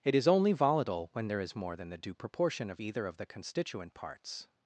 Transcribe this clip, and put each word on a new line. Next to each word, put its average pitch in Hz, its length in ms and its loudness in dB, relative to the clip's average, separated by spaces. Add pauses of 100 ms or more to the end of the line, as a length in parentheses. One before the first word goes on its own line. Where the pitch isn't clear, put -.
It 139 120 2
is 135 120 6
only 190 240 6
volatile 139 600 2
when 113 140 -2
there 104 120 0
is 92 160 -4
more 90 200 -4
than 85 160 -10
the 87 80 -10
due 90 160 -10
proportion 131 560 -2
of 92 100 -10
either 107 260 -4
of 87 120 -6
the 101 100 -10
constituent 98 720 -8
parts. - 520 -12 (180)